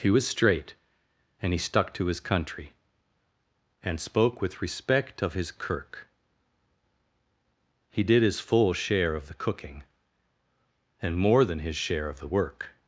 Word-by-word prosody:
He 100 - +3
was - - +5
straight - - +2 0.7
and 90 -2 0
he 85 - 0
stuck 90 - +1
to 90 - -3
his 85 -1 -1
country 90 -2 -3 1.1
and 85 -3 -3
spoke 115 +7 +1
with 95 - -4
respect 130 0 -1
of 100 -3 -1
his 90 -4 -4
kirk; - - -7 1.8
He - - 0
did 115 +2 +6
his 105 -4 +2
full 115 -5 +3
share 90 -2 +1
of 75 -1 -7
the - - -15
cooking, 70 0 -6 1.2
and 85 0 -2
more 110 +8 +6
than 85 -8 -5
his 80 0 -6
share 75 0 -2
of 75 - -11
the - - -11
work. - - -3
90 Hz, 150 wpm, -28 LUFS, 80-110 Hz, 1.8 s, did